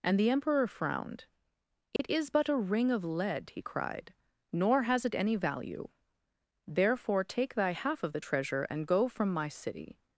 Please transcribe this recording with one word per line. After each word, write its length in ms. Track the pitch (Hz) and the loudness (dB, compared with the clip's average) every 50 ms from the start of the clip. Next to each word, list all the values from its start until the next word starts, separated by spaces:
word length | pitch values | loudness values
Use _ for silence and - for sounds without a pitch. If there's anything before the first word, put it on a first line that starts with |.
| - | 2
'And 160 | 180 190 196 | 4 4 4
the 100 | 214 226 | 6 4
Emperor 380 | 254 285 - 311 294 277 254 | 4 2 2 2 2 4 2
frowned. 580 | - - - 165 143 135 65 - - - - - _ _ _ _ _ _ _ _ _ _ _ _ _ - | 0 -2 -4 -2 -2 -2 -2 -4 -6 -10 -12 -14 _ _ _ _ _ _ _ _ _ _ _ _ _ -4
"It 160 | - - - | -4 -2 0
is 200 | - 330 302 - | -2 -2 -2 2
but 200 | - 302 302 - | 2 2 4 4
a 60 | 294 | 2
ring 360 | 262 202 180 202 226 247 254 | 2 2 2 2 2 2 2
of 140 | 247 214 175 | 2 0 0
lead," 460 | 165 160 165 190 208 156 - - - - | -2 -2 -2 0 -2 -2 -4 -6 -8 -12
he 80 | - | -10
cried, 520 | - - - - - - - - - - - _ _ _ _ _ _ _ | -10 -6 -4 -4 -4 -4 -6 -8 -10 -14 -20 _ _ _ _ _ _ _
"nor 320 | - 170 185 208 254 277 233 | -2 0 4 4 4 4 4
has 220 | 226 254 254 - | 2 0 2 0
it 80 | 240 - | 0 0
any 220 | - 190 214 226 | 0 0 0 0
value. 540 | 196 175 147 139 - - - 80 - - - _ _ _ _ _ _ _ _ _ _ _ _ _ _ _ | 0 0 -2 -2 -4 -6 -8 -8 -8 -10 -12 _ _ _ _ _ _ _ _ _ _ _ _ _ _ _
Therefore 580 | - 147 185 185 214 254 247 - - 202 190 190 | -2 2 2 4 4 2 0 0 0 0 0 0
take 300 | - - 247 254 - - | 0 -2 -2 -2 0 0
thy 180 | 233 196 180 | 0 0 0
half 300 | 175 - - 269 311 - | 0 -2 -2 -4 -2 -2
of 120 | - 151 | -4 -4
the 100 | 151 151 | -4 -6
treasure 440 | - - - 135 135 - 139 135 143 - | -4 -2 -2 -2 0 0 -2 -2 -2 -2
and 200 | 139 151 156 | -4 -6 0
go 200 | - 180 190 247 | 2 2 2 2
from 260 | 247 - - 214 196 | 0 0 -2 -2 0
my 160 | 185 160 151 147 | 0 0 -2 -4
city." 520 | - - - - - - 78 - - _ _ _ _ | -6 -6 -8 -8 -6 -6 -12 -14 -16 _ _ _ _